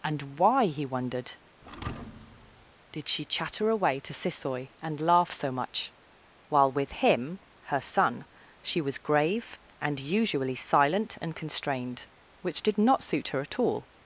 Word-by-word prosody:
And 145 Hz, -1 st, -5 dB
why, 230 Hz, +7 st, +6 dB
he 150 Hz, -3 st, -4 dB
wondered, 125 Hz, -1 st, -5 dB, 1.6 s
did 155 Hz, -2 st, -9 dB
she 150 Hz, -, +3 dB
chatter 190 Hz, +8 st, 0 dB
away 185 Hz, -11 st, +2 dB
to -, -, -7 dB
Sisoy 135 Hz, -7 st, -3 dB
and 155 Hz, -2 st, -6 dB
laugh 175 Hz, +2 st, +5 dB
so 140 Hz, -, -2 dB
much; 125 Hz, -2 st, -3 dB, 0.6 s
while 140 Hz, -2 st, +6 dB
with 140 Hz, +1 st, -3 dB
him, 185 Hz, -, +1 dB, 0.2 s
her -, -, -2 dB
son, -, -, +1 dB, 0.4 s
she 175 Hz, -, +1 dB
was 140 Hz, -3 st, -2 dB
grave 155 Hz, +10 st, 0 dB, 0.2 s
and 145 Hz, -1 st, -2 dB
usually 145 Hz, -, 0 dB
silent 185 Hz, -, +3 dB
and 165 Hz, -1 st, -5 dB
constrained, 130 Hz, -5 st, -3 dB, 0.4 s
which 180 Hz, -4 st, +1 dB
did 215 Hz, -1 st, +2 dB
not 230 Hz, +6 st, +5 dB
suit -, -, +1 dB
her -, -, -2 dB
at -, -, -6 dB
all. -, -, 0 dB
150 Hz, 145 wpm, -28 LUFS, 135-185 Hz, 1.6 s, why